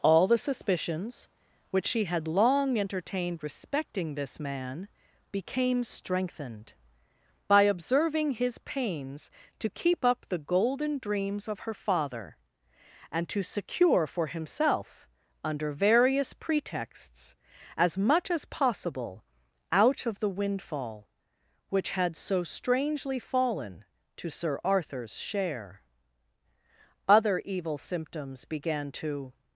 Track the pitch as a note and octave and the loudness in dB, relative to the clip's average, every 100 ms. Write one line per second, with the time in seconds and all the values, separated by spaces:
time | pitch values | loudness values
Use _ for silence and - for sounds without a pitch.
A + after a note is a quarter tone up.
0 | D#3 D#3+ F#3+ A#3 - C4 - F3+ - D#3+ | 8 6 6 4 2 -2 0 0 0 -4
1 | G#3+ - - _ _ _ _ F#3+ - A#3 | -4 -8 -14 _ _ _ _ -2 0 -2
2 | F3+ F3 D#3+ F3 A#3 C#4 C#4 A#3 G3 F#3+ | 0 -2 0 4 4 4 2 0 0 -4
3 | - F#3+ F3 E3+ D3+ - - C#4+ D#4+ G3+ | -4 -2 -2 -4 -4 -6 -4 -4 -2 -4
4 | E3 C#3+ C#3+ - D3 C#3 B2+ C#3 G3 _ | -4 -4 -6 -4 -6 -4 -6 -8 -10 _
5 | _ _ _ G3 - - B3+ B3 A#3 - | _ _ _ -8 -4 -2 0 0 -2 -8
6 | - F#3 F#3 - C3 A2 G#2+ _ _ _ | -2 -2 -2 -6 -10 -10 -14 _ _ _
7 | _ _ _ _ _ G3+ G#3 F#3 - C4 | _ _ _ _ _ 6 6 2 2 2
8 | E4 D4+ D4+ A3+ B3 - - C#4 A#3+ D#3+ | 2 0 0 0 -2 -2 -8 -4 -2 -4
9 | C3+ C#3+ - - - _ A3 - E4+ F4 | -6 -10 -12 -18 -20 _ -6 0 0 2
10 | B3 B3 - E3+ C#3+ F3+ A#3 C4+ D4+ D4 | 2 0 -4 -6 2 2 2 0 -2 -2
11 | G#3 G3+ G3 G3+ A3 G#3 - G#3+ - F3+ | -2 -2 -2 -4 -6 -6 -8 -6 0 0
12 | C#3+ A#2+ E2+ - _ _ _ _ - - | 0 -4 -8 -14 _ _ _ _ -20 -20
13 | - E3 E3+ G#3 F#3 - - - F4 G#3+ | -6 -4 -2 -2 -2 -4 -6 2 4 6
14 | D#3 - D#3 E3+ D#3 - D4+ C#3 - - | 2 -2 -4 -4 -8 0 2 0 -4 -20
15 | _ _ _ _ D#3 D3+ D3+ D3 G3+ A#3 | _ _ _ _ -4 -2 -4 2 4 6
16 | B3+ C4+ C4+ - - D4+ - C#3+ A2+ - | 4 2 -2 -6 -2 -2 -2 -6 -8 -12
17 | - - - _ _ - - - F3+ G3 | -16 -16 -20 _ _ -20 -14 0 2 2
18 | G#3 D#4+ - E4+ - - C4 - F3 C3 | 2 2 2 -4 -4 0 0 0 -6 -4
19 | A2+ F#2+ _ _ _ _ _ F3 A#3 C#4+ | -6 -8 _ _ _ _ _ 4 6 4
20 | A#3+ G3+ G#3 F#3 G3+ G3 - D3 A#2+ G#2+ | -4 -2 -4 -2 -2 -2 -4 -6 -4 -8
21 | - _ _ _ _ _ _ G3 - - | -16 _ _ _ _ _ _ -2 0 0
22 | F3+ E3+ - F#3 F3 - - B3+ D4 D4+ | 0 -2 -2 -2 -2 -4 0 0 0 -2
23 | C#4 C4 - B3+ B3+ F3 G#2+ F#2 - _ | -2 -6 -2 0 0 -2 -6 -10 -18 _
24 | _ - E3+ - E3 C#3 F#3+ G3 - C3 | _ -10 -8 -4 -2 -2 2 0 0 -8
25 | A#2 - - G3+ F#3 B2+ G2 G2 _ _ | -8 -6 -4 -2 -2 -4 -8 -14 _ _
26 | _ _ _ _ _ _ _ _ _ _ | _ _ _ _ _ _ _ _ _ _
27 | - G#3+ G#3 F#3 - F#3+ E3 D3 - F3 | 6 6 6 -2 -2 -4 -4 -6 -4 -6
28 | D#3+ D#3+ C#3 C3 - D#3 D#3+ D3+ C#3+ - | -6 -8 -8 -10 -8 -4 -2 -2 -4 -6
29 | D#3 C#3+ C3+ _ _ | -4 -4 -8 _ _